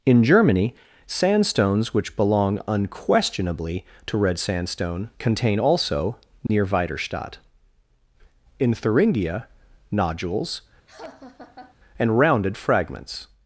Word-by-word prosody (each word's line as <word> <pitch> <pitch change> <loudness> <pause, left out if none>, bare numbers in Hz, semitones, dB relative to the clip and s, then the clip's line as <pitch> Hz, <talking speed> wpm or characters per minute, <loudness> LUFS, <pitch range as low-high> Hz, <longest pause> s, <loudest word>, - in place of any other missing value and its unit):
In 120 -3 +7
Germany 120 - +5 0.3
sandstones 120 - +2
which 105 - -2
belong 100 -1 +2
unquestionably 90 -4 -1 0.2
to - - -2
red 95 -4 +1
sandstone 90 +2 -4
contain 110 -2 0
also 135 - +1 0.3
(near 105 -3 +1
Weiderstadt, 90 -4 -4 1.2
in 120 - +2
Thuringia) 115 - +1 0.4
nodules, - - -3 1.3
and 115 0 +2
rounded 110 -11 +3
fragments. - - -2
105 Hz, 85 wpm, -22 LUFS, 95-120 Hz, 1.3 s, In